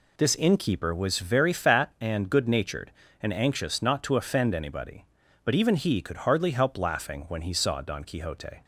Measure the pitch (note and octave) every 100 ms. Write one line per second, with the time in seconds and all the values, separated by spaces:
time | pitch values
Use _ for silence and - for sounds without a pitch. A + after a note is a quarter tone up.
0 | _ - D3 - D#3+ G3 - F2 E2 E2+
1 | F#2+ - F2 B2 E3 E3+ D3+ A#2+ D3 _
2 | A2+ G#2+ F#2+ C#3 A#2 A#2 G2 - - _
3 | - _ G#2+ F#2 C3 - D#2+ - A#2 C#3+
4 | - B2+ - C3+ A#2+ E2+ D2 C#2 A#1+ -
5 | _ _ _ _ - F#3+ A3+ F3 F3 G#2+
6 | - - - D#3 F3 B2 C3 - F2 D#2
7 | - C#2+ D2 E2 E2 E2+ G2+ C#2+ C#2+ D2
8 | D2 D#2+ D#2+ C#2+ - -